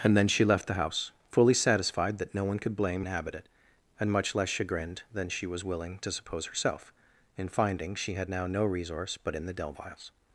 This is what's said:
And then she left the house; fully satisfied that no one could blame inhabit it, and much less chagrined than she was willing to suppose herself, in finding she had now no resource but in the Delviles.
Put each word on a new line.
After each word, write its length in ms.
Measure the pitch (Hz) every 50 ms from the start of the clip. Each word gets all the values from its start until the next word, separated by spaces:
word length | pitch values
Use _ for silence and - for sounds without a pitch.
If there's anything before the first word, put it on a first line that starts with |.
| -
And 140 | 107 104
then 100 | 101 101
she 180 | 101 - - 113
left 220 | 104 101 98 -
the 60 | - 98
house; 380 | 92 80 - - - - - _ _ _ _
fully 220 | - 123 120 120 127
satisfied 640 | - - 127 110 101 92 - - - 85 101 107
that 180 | 98 90 - -
no 80 | 98 98
one 160 | 98 101 101
could 160 | - 117 104
blame 280 | 101 104 92 87 92
inhabit 340 | 95 92 92 85 80 80 80
it, 140 | 80 - _ _ _ _ _ _ _ _ _ _ -
and 120 | 107 104
much 240 | 101 98 95 - -
less 120 | 107 95 -
chagrined 540 | - - 104 90 92 82 80 85 87 - - _
than 160 | 110 101 92 87
she 180 | - - 101
was 180 | 90 87 87 98
willing 340 | 95 90 82 85 87 92 95
to 120 | - 101
suppose 340 | - - - - - 82 80
herself, 460 | - - - - 117 76 71 - - _ _ _ _ _ _ _ _ _
in 120 | - 95 90
finding 480 | - - 110 101 95 82 80 87 101
she 180 | - - - 95
had 160 | 95 92 85
now 180 | 92 92 92
no 180 | 90 92 101 107
resource 540 | 104 92 87 85 85 82 78 92 - - -
but 160 | _ - 78
in 120 | 78 80
the 80 | 92 90
Delviles. 580 | 90 82 73 69 - - 92 - - - - _ _ _ _